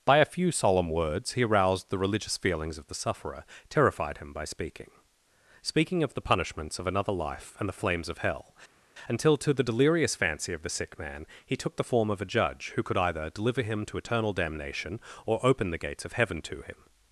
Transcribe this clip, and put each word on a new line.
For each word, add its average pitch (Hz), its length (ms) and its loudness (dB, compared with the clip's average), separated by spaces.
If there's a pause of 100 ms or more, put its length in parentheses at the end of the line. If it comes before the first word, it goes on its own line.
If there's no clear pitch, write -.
By 139 140 8
a 151 80 8
few 180 260 0
solemn 92 380 4
words 82 440 0
he 127 100 2
aroused 95 480 4
the 98 60 -2
religious 98 380 0
feelings 80 440 -2
of 71 80 -18
the - 80 -12
sufferer, - 500 -6 (240)
terrified 90 500 2
him 73 140 -14
by 76 120 -6
speaking - 420 -10 (760)
speaking 165 380 0
of 143 140 0
the - 60 -6
punishments 82 580 0
of 90 80 -2
another 98 240 0
life 76 480 -4
and 101 100 -2
the 90 40 -6
flames 85 360 -2
of 82 80 -8
hell, 80 380 -4 (520)
until 147 280 4
to 139 200 0
the 135 80 0
delirious 135 520 2
fancy 85 380 -2
of 80 80 -8
the 82 80 -6
sick - 300 -6
man 76 260 -10 (220)
he 139 80 -2
took - 220 -6
the - 60 -2
form 110 280 2
of 95 100 -2
a 95 80 -6
judge 90 480 -2
who 117 60 0
could 104 160 -2
either 80 320 0
deliver 120 320 -2
him 107 240 -4
to - 100 -12
eternal 107 380 -2
damnation 78 680 -4 (260)
or 110 160 0
open 127 280 2
the 82 80 -4
gates 73 260 -8
of - 80 -10
heaven 87 300 -2
to - 180 -12
him. - 160 -14 (360)